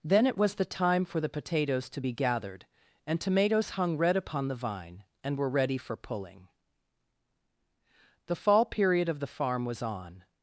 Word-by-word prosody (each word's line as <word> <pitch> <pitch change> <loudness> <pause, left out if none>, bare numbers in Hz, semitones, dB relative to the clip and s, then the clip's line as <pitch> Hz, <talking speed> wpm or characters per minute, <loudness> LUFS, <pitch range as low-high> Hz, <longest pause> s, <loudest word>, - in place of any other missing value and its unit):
Then 200 +9 +6
it 260 -5 +1
was 205 0 +3
the 190 - 0
time 180 0 +2
for 165 -2 -3
the 155 - -1
potatoes 150 -4 -1
to 140 - -8
be 130 -2 -3
gathered, 115 -8 -2 0.4
and 160 +2 -1
tomatoes 200 +4 +2
hung 175 -4 -1
red 170 +3 +4
upon 145 -8 -2
the 135 - -3
vine 100 -6 -7 0.2
and 140 +1 -2
were 140 -1 0
ready 135 -1 +1
for 115 -3 -8
pulling. 95 -4 -10 1.8
The 175 - -1
fall 210 +5 +5
period 180 -6 +2
of 155 -3 -2
the 140 - -4
farm 125 -2 -2
was 120 0 -5
on. 95 -5 -7
145 Hz, 180 wpm, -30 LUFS, 120-180 Hz, 1.8 s, Then